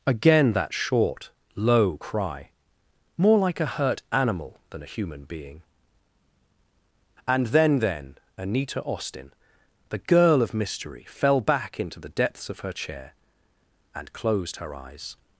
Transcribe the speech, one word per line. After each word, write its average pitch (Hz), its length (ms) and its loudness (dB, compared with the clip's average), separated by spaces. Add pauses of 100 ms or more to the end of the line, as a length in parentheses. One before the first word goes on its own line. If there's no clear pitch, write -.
Again 139 460 6
that 92 200 0
short, - 560 0 (260)
low 107 440 2
cry, 80 520 -6 (680)
more 208 220 6
like 185 200 0
a 147 180 -2
hurt 135 340 -2
animal 104 580 -2
than 76 140 -12
a 73 100 -16
human 78 320 -8
being. 73 380 -12 (1600)
And 127 200 2
then 147 320 4
then, 76 380 -2 (200)
Anita 123 460 -4
Austin, 67 500 -8 (560)
the 110 100 -6
girl 170 440 6
of 104 100 -2
mystery 78 560 -6
fell 139 320 2
back 127 400 -2
into 90 180 -6
the 78 120 -14
depths - 400 -4
of 98 100 -10
her 95 140 -8
chair, 67 400 -12 (800)
and 76 180 -10
closed 104 440 -2
her 78 180 -10
eyes. 69 420 -16 (240)